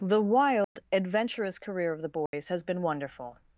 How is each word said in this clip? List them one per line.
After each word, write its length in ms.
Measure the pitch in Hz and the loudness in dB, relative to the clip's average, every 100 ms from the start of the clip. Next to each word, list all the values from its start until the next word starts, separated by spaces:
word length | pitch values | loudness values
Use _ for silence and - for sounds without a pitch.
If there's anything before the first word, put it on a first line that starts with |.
The 160 | 190 214 | 4 4
wild, 580 | 202 247 277 233 202 - _ | 4 4 4 4 0 -4 _
adventurous 680 | 190 185 208 233 - 196 - | 0 2 0 0 -2 -4 -6
career 340 | - 185 170 | -6 -2 -2
of 80 | 156 | -2
the 80 | 156 | -4
boys 400 | 160 151 147 - | -4 -4 -4 -4
has 160 | 180 | -4
been 200 | 170 180 | -2 -2
wonderful. 560 | 170 147 139 - 123 120 _ | 0 -2 -6 -10 -14 -14 _